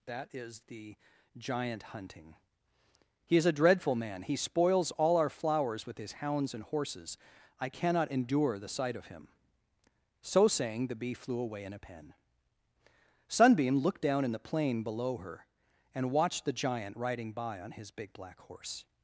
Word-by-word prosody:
that 120 +3 -9
is 115 -4 -11
the 105 -3 -15 0.4
Giant 120 -3 -5
hunting. 80 -4 -15 0.9
He 170 - +5
is 165 - +4
a 175 - +5
dreadful 165 -2 +5
man, 105 -6 -6
he 145 - -2
spoils 175 +4 +2
all 160 +2 +3
our 160 -3 +4
flowers 145 -6 -1
with 120 - -12
his 105 -3 -10
hounds 145 -3 -3
and 115 -3 -9
horses. 140 - -5 0.4
I 130 - -4
cannot 160 +3 0
endure 135 -2 0
the 100 - -12
sight 125 +2 -3
of 100 -5 -12
him." - - -18 0.9
So 195 +3 +6
saying, 125 - -1
the 125 - -7
Bee 120 +2 -5
flew 120 +2 -6
away 110 -4 -6
in 95 0 -11
a 100 - -13
pen. 80 -6 -19 1.1
Sunbeam 145 - +7
looked 180 +7 0
down 140 -2 +1
in 125 - -1
the 110 - -6
plain 140 -8 -1
below 120 +3 -4
her, - - -14 0.5
and 130 -1 -2
watched 155 +5 +1
the 145 - -1
Giant 115 -6 -3
riding 120 -2 -4
by 115 -4 -7
on - - -12
his 105 -3 -14
big - - -12
black - - -16
horse. - - -11
125 Hz, 175 wpm, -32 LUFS, 110-150 Hz, 1.1 s, Sunbeam